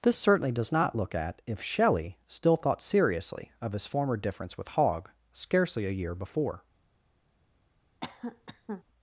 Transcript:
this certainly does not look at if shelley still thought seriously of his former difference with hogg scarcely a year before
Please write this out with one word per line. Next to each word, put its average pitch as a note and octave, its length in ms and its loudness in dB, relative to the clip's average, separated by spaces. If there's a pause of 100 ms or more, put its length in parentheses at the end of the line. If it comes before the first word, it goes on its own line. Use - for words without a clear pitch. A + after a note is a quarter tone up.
this A#3+ 140 4
certainly D3+ 340 4
does A#2+ 200 -2
not C#3+ 260 0
look G#2+ 180 -2
at E2 320 -4
if G#2+ 160 -8
shelley F#2+ 580 0 (100)
still - 260 4
thought - 260 0
seriously - 720 0 (100)
of A2 120 -4
his G2+ 120 -4
former C#3 320 0
difference G2 400 -6
with - 120 -10
hogg F#2 420 0 (220)
scarcely F3 520 0
a F#2+ 60 -2
year F2+ 240 -4
before G2 480 -4 (2500)